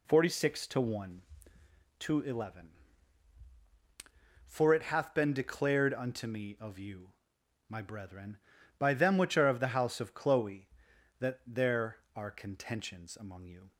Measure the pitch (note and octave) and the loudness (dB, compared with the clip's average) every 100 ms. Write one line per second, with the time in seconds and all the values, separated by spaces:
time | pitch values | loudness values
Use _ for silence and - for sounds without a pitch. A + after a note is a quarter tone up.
0 | - D#3 E3+ - D3+ - - C#3 A#2+ G#2+ | 6 6 6 2 -2 -2 -4 -2 0 -2
1 | F#2 F2+ - - - - - _ _ _ | -6 -14 -18 -20 -20 -20 -20 _ _ _
2 | - D#3 C#3+ A#2 G2+ F2+ E2 - - _ | 0 0 0 -4 -6 -10 -20 -20 -20 _
3 | _ _ _ - - - _ _ _ - | _ _ _ -20 -20 -20 _ _ _ -20
4 | - _ _ - - - D#3 D#3+ - D#3 | -20 _ _ -20 -20 2 6 6 4 -2
5 | D3 - D3 C3+ B2+ - C#3+ C#3 C#3 B2 | 0 0 2 0 -4 -2 2 4 2 0
6 | B2 - A#2 G#2+ G2+ G#2 A2 F#2+ G2+ F#2 | -6 -6 -8 -6 -8 -10 -12 -10 -12 -14
7 | F#2 _ _ _ _ _ _ A2 G2 G#2+ | -18 _ _ _ _ _ _ -10 -8 -12
8 | F#2+ F#2+ G2+ G#2 _ - - _ C#3 C3+ | -12 -12 -12 -14 _ -20 -20 _ 2 4
9 | F3+ F#3+ F3+ - C#3+ A#2+ B2+ B2+ B2 - | 4 4 4 6 4 4 0 0 0 -2
10 | A#2 - C#3+ C3 G#2 G2 - - _ _ | -8 -2 4 4 2 -8 -18 -20 _ _
11 | _ _ C3 B2+ B2 A#2 B2+ A#2+ A2+ A2 | _ _ -4 -4 -8 0 2 2 -2 -8
12 | _ - G#2 - G2+ G2 - A2+ - F2+ | _ -10 -10 -10 -12 -10 -8 -8 -8 -14
13 | E2+ - G2+ F2+ F2+ F2 F#2+ | -18 -14 -14 -14 -16 -18 -20